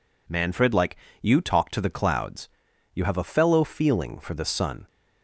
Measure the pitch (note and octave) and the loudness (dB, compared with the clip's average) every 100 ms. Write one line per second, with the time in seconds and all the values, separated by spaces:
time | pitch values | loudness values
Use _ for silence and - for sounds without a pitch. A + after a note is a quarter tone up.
0 | _ _ - E2+ F2 E2+ B2 G#2 F2+ - | _ _ -6 -2 -2 2 2 4 0 -4
1 | - _ G2+ C#3+ - F2 - - F#2+ - | -20 _ 2 2 4 0 0 -2 -4 0
2 | G2 C2+ G#1 G1+ - _ _ _ _ - | 0 0 -4 -12 -20 _ _ _ _ -4
3 | F2+ F2+ F2+ - E3 E3 D3+ - D#3 G#2 | -2 -2 -2 2 4 4 0 0 0 2
4 | B1 A1 - D2+ D#2+ - E2+ A#1 - _ | -2 -10 -10 -6 -6 -2 -4 -4 -16 _
5 | _ _ | _ _